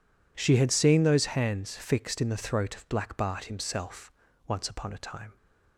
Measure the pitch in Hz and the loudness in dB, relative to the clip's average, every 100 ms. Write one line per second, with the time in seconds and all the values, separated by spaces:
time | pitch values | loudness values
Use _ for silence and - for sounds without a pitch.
0 | _ _ _ - - 127 131 - 151 156 | _ _ _ -2 4 6 6 4 6 6
1 | 156 147 - 139 117 98 95 - - 123 | 6 4 2 -2 -2 -2 -6 -12 -2 -2
2 | - - 117 107 - 110 101 - - 110 | -2 -2 -2 -2 -2 -2 -2 -6 -4 -4
3 | - - 98 87 - 104 - 104 87 - | -4 -4 -4 -4 -8 -8 -6 -6 -8 -14
4 | - _ _ _ - 101 - - 101 - | -20 _ _ _ -6 -6 -4 -8 -10 -10
5 | - 113 107 _ _ _ _ | -12 -14 -16 _ _ _ _